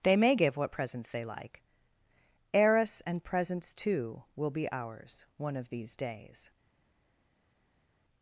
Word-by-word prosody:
They 190 +1 +8
may 235 +7 +7
give 145 - +4
what 145 0 -2
presents 125 -4 -5
they 120 -1 -5
like; 105 -2 -12 0.9
heiress 215 +1 +6
and 175 -1 -3
presents 180 -1 -1
too 130 - -2
will 150 +1 -2
be 155 +2 -3
ours 115 -4 -6
one 145 -1 -4
of 125 -2 -7
these 115 -1 -4
days." 115 -6 -7
145 Hz, 130 wpm, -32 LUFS, 120-185 Hz, 0.9 s, They